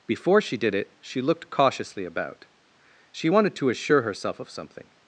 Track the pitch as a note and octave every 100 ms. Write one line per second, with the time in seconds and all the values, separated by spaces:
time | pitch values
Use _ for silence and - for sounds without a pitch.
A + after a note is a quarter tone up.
0 | - A2 E3+ G#3 - A2+ A2 G2 - _
1 | - C3 C3 E3 - - C3+ - G#2 -
2 | F2 E2 D#2 - - _ _ _ _ _
3 | _ - D#3+ G3+ G3+ - C3 G#2 - C#3+
4 | A2+ F#2+ G#2 - B2+ - D#2 - - _